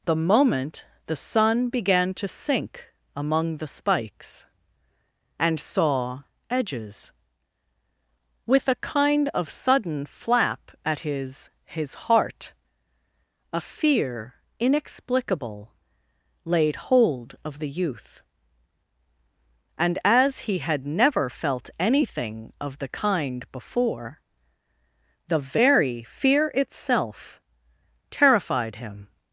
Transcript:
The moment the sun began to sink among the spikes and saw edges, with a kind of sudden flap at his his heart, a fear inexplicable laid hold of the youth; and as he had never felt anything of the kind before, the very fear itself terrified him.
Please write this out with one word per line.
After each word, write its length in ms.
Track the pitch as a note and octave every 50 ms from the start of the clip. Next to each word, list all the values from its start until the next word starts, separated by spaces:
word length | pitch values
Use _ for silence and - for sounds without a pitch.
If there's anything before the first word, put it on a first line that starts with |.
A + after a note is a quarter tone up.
| _
The 100 | - D#3+
moment 720 | D#3+ D#3+ F3 G3 B3+ C#4+ B3+ D#3 C3 C3 D3+ - - - _ _ _ _
the 100 | - E3
sun 540 | - - - - A3+ G#3+ A3 A3+ A#3 B3 A#3+
began 460 | - B3 F#3 G3 F#3 F3+ F3+ F#3 F3+
to 120 | - -
sink 600 | F#3 - - - - C#4 F#3 B2 - - - - _ _ _ _ _ _
among 420 | C#3+ D3 D3+ D#3 D#3+ E3 E3 D#3+
the 100 | D3 D#3+
spikes 800 | C#3+ - - _ G3+ F#3 C#3 A2+ G#2 _ _ - - - - - _ _ _ _ _ _ _ _ _ _ _ _ _ _ _ _ _ _ -
and 200 | E3 E3 E3 D3+
saw 640 | - - - G3 E3 D3+ C#3 B2+ B2 B2 B2+ C#3 - _ _ _ _ _
edges, 640 | B3 C4 A#3+ - C#3 A#2 A2 G#2 G#2 - - - _ _ _ _ _ _ _ _ _ _ _ _ _ _ _ _ _ _ _ _ _ _ _ _ _ _ _
with 220 | - B3+ C4+ - -
a 80 | B3
kind 520 | _ - - - C#4+ C#4+ D4 D4 D4 D4 C#4 -
of 160 | - E3 -
sudden 560 | - - - - C4 C#4 G3+ F3+ D3+ C#3+ C#3+
flap 640 | - - - - A#3 A#3+ A#3+ F#3+ A#2+ A#2 _ _ - - _ _
at 160 | E3 D#3 -
his 500 | - D3+ C#3+ C#3 C3+ C3 C3+ - - - _ _ _
his 420 | _ - E3 D#3 C#3 - - -
heart, 460 | - A3+ A3 B2+ A2 - _ - - _ _ _ _ _ _ _ _ _ _ _ _ _ _ _ _ _ _ _ _
a 80 | - E3+
fear 760 | - - - - - D4+ D4 A3+ D3+ C3 A#2+ A#2 G#2+ - _ _ _ _ _ _
inexplicable 1120 | A#3 C4 C#4 D4+ _ - - - _ - B3 B3+ - - G3+ C#3 B2+ A2+ G#2 G#2 G#2 - _ _ _ _ _ _ _ _ _ _ _ _ _ _ _
laid 320 | E3 F3 E3 D#3 D3+ C#3+
hold 580 | - - - B3+ B3+ A#3 F3+ C3+ B2 A#2+ B2 - _ _
of 140 | D#3 C#3 D3
the 100 | D#3 C#3+
youth; 540 | C#3 E3+ F#3 D#3 A#2+ A2 - - - - _ _ _ _ _ _ _ _ _ _ _ _ _ _ _ _ _ _ _ _ _ _ _ _ _ _ _ _ _ _ _
and 220 | - E3 F3 F3 - -
as 420 | F#3+ A3+ B3 C4 C#4 C4 - -
he 120 | - G3 E3+
had 280 | C3 E3+ D#3 C#3 C3
never 420 | C#3+ D3+ F3+ A#3 D4 - G3 C#3 B2
felt 420 | - - - D3+ C3 B2 _ - -
anything 760 | - E3+ G#3+ C4 C#4+ B3 - - D3+ B2 A2 A2 A2+ A2 - - _
of 180 | C#3+ C#3+ C3+ -
the 100 | C#3+ B2+
kind 600 | - - - G#3 G3 E3+ D3 C3+ B2+ B2 - _
before, 720 | - B2+ - - - B3 B3 A3+ C#3 A#2 A#2 A#2 D3+ _ _ _ _ _ _ _ _ _ _ _ _ _ _ _ _ _ _ _ _ _ _
the 140 | - E3+ D3+
very 640 | C3+ C3+ - - A#3+ C4+ C#4+ A3+ D3+ C3 A#2+ A#2+ A2+
fear 480 | - - - - C4 C4+ D4 D#4 D4+ -
itself 840 | C#4+ C4+ _ - - - - B3+ G3+ C3 A2 - - - - - _ _ _ _ _ _ _ _ _ _ _ _ _ _ _
terrified 680 | - - D4 C#4 B3+ G3 - - D3 B2+ A#2 A2+ G#2
him. 320 | - A#2 G#2+ G#2 G2+ G2+ _ _ _ _ _